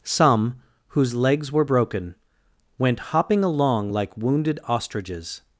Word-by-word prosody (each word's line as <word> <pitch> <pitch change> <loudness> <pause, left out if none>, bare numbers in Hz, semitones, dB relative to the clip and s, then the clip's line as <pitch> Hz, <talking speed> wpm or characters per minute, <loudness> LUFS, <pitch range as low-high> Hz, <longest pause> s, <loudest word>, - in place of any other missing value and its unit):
Some, 115 +2 +4 0.3
whose 135 -5 +1
legs 135 +4 +1
were 155 0 +3
broken, 110 -10 0 0.6
went 125 -3 +1
hopping 200 +5 +1
along 135 - +1
like 105 0 -4
wounded 150 +6 0
ostriches. 95 -8 -5
125 Hz, 120 wpm, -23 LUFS, 110-145 Hz, 0.6 s, Some